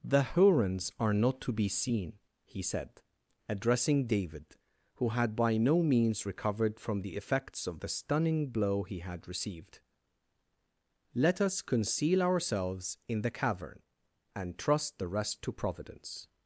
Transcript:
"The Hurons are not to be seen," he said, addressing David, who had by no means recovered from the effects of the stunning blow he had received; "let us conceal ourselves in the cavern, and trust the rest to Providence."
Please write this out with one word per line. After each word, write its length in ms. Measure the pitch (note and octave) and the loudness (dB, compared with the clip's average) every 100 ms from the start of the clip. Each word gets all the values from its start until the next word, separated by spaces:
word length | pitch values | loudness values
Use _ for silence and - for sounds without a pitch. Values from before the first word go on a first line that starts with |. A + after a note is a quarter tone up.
"The 200 | B2 C#3 | 2 2
Hurons 680 | C3+ E3+ G3 D#3+ G2 F#2 - - | 2 4 6 6 2 0 -6 -2
are 140 | A2 | 2
not 280 | G#2 A#2+ C3 | 4 2 0
to 100 | - | -4
be 180 | A2 G2+ | 0 0
seen," 500 | - - A2+ F2 F#2+ _ _ | 0 -2 -2 -2 -10 _ _
he 180 | _ G2 | _ -6
said, 400 | - F2+ C#2 - _ _ _ _ - | -4 -4 -6 -14 _ _ _ _ -6
addressing 600 | G2+ A2+ A#2+ - C#3+ A#2+ | -2 2 2 4 2 2
David, 480 | G#2 F2 D2+ D2+ - _ _ _ | 0 0 -8 -14 -20 _ _ _
who 160 | _ A#2+ | _ -2
had 260 | A#2 A#2+ A2 | 0 0 2
by 220 | A2+ A2 | 2 4
no 240 | A#2 E3+ | 4 4
means 460 | E3 B2 A2+ A2 | 4 4 4 0
recovered 540 | G#2 - G#2+ G#2+ A2 G#2+ | -4 -2 -4 0 0 0
from 220 | - G2+ | -4 -4
the 160 | F#2 G2+ | -4 -8
effects 500 | - C3+ - - - | -2 -4 -2 -8 -8
of 120 | E2 | -6
the 100 | - | -8
stunning 600 | - - D3+ E3 D#3+ C#3+ | -8 -2 0 2 0 0
blow 340 | A#2 G2+ G2+ | 0 2 0
he 160 | F#2+ F#2 | -2 -6
had 280 | F2+ F2 - | -6 -8 -8
received; 540 | F2+ G#2+ E2+ - - _ _ _ _ _ _ _ _ _ _ _ _ _ | -8 -8 -8 -14 -20 _ _ _ _ _ _ _ _ _ _ _ _ _
"let 260 | A#2+ D3+ F#3 | 2 2 2
us 200 | G3 - | 0 -2
conceal 600 | - A#2+ G#2+ - D3+ F#3 | 0 0 0 0 2 2
ourselves 760 | F3+ F3+ - G2+ F#2 F#2 - - - | 2 0 0 -2 -2 -4 -8 -12 -4
in 140 | A2 | -2
the 80 | A2+ | -2
cavern, 500 | - B2+ F#2 E2 - _ _ _ _ _ | 0 -2 -2 -8 -14 _ _ _ _ _
and 240 | - F2+ E2+ | -8 -8 -4
trust 400 | - D3 - - | 0 0 0 -6
the 80 | F2+ | -2
rest 340 | G2 G#2 - | -2 -2 -6
to 80 | - | -8
Providence." 760 | - G2 E2+ - - - - - _ | -4 -4 -4 -12 -14 -14 -14 -16 _